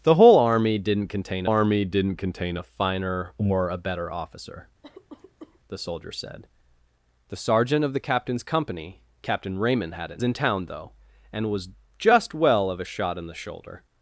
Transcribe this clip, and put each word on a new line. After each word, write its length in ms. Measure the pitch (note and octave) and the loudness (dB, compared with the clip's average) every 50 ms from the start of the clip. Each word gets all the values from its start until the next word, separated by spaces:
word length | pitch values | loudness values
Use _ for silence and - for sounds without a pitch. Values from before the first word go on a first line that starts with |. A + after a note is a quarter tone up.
| _ | _
"The 120 | D#3+ D#3+ | 4 8
whole 240 | D#3+ A3 A#3+ G#3+ D3+ | 10 10 10 10 8
army 400 | A#2+ A#2 A2+ A2+ A2 A2 A2 G#2+ | 6 6 4 4 4 2 0 0
didn't 300 | F2+ G#2+ G2+ G#2 G2+ - | 0 0 0 0 -2 -4
contain 360 | - G2 F#2+ - F#2+ F#2 F#2 | -6 -8 -6 -4 -4 -2 0
army 420 | A2 A2 G#2+ G#2+ G#2 G#2 G#2 G2+ | 2 2 4 4 4 4 2 2
didn't 320 | F#2 E2+ G2 F#2+ G2 F#2 | 2 2 2 2 0 -2
contain 380 | - - F#2 F2 - F2+ F2 F2 | -2 -4 -6 -4 -4 -6 -4 -4
a 80 | E2+ - | -6 -8
finer 720 | _ _ - G2 F#2 F#2+ F#2+ F#2+ F#2 F#2 F2+ F#2 F#2 _ | _ _ -2 -2 -2 0 -2 -4 -4 -4 -4 -6 -8 _
or 320 | - G#2 G2 F#2+ F#2+ F#2 F2 | -2 0 0 2 0 0 -2
a 80 | F2+ | -4
better 320 | F2+ F2 F#2+ F2+ F2 E2+ E2 | -6 -6 -6 -6 -6 -6 -6
officer," 600 | E2 E2+ D#2+ - - - - - - - - _ _ _ - - _ - _ _ - _ - - _ _ - _ _ _ _ _ | -6 -8 -8 -10 -12 -18 -16 -16 -16 -18 -20 _ _ _ -20 -20 _ -20 _ _ -20 _ -20 -20 _ _ -20 _ _ _ _ _
the 100 | G2 F#2+ | -12 -10
soldier 320 | - - E2+ D#2+ E2 E2+ | -8 -8 -8 -8 -10 -12
said. 360 | - - - - - - - _ _ _ _ _ _ _ _ _ _ _ _ _ _ _ _ _ | -12 -12 -12 -12 -14 -16 -18 _ _ _ _ _ _ _ _ _ _ _ _ _ _ _ _ _
"The 80 | G2+ | -12
Sergeant 460 | - - - A2+ A2+ A#2+ B2 D3 D3+ D3+ | -6 0 2 2 2 4 2 2 0 0
of 120 | C#3 C3+ | 0 -2
the 40 | C3+ | -4
Captain's 440 | - D3 C3 B2 - - B2 A#2+ - | -2 -2 -2 -2 -2 -4 -6 -6 -4
company 580 | - - D#3+ D3+ - F#2 E2+ D#2 F2 - _ _ _ _ _ - | -2 -2 -2 -2 -2 -8 -10 -10 -14 -16 _ _ _ _ _ -4
(Captain 340 | - G#2+ F#2+ - G2 F#2+ | -4 -4 -4 -4 -6 -4
Raymond 380 | F#2+ G#2+ A#2+ B2+ A#2+ F2 E2 E2+ | -2 0 0 0 0 -2 -4 -8
had 160 | E2+ E2+ D#2+ | -10 -10 -12
it 100 | - - | -8 -4
in 100 | A#2+ B2 | -2 -2
town, 340 | A#2+ - D3 B2+ G#2 F#2+ F2+ | -2 0 -2 -2 -2 -2 -4
though, 260 | D#2 D#2+ D2+ E2 - - _ - _ _ _ _ - | -8 -10 -12 -12 -16 -20 _ -20 _ _ _ _ -12
and 180 | - G#2+ G#2+ A2 | -8 -4 -4 -2
was 200 | G#2 G2 F2+ F#2 - - _ _ _ _ | -2 -4 -6 -10 -16 -20 _ _ _ _
just 380 | - G#3+ A#3+ A3+ - - - | 4 4 4 4 2 -2 -2
well 340 | D#3 D#3+ D3 A#2+ G#2 G2 F#2+ | 2 4 4 4 4 2 0
of 80 | F#2 F2 | -2 -6
a 60 | F2+ | -8
shot 340 | - - - G2+ F2 E2+ F2 | -10 -6 -4 -4 -4 -4 -6
in 80 | E2 | -8
the 80 | E2 E2 | -12 -12
shoulder. 480 | - - G#2 E2 - - - - - _ _ _ _ | -12 -12 -12 -14 -14 -16 -18 -20 -20 _ _ _ _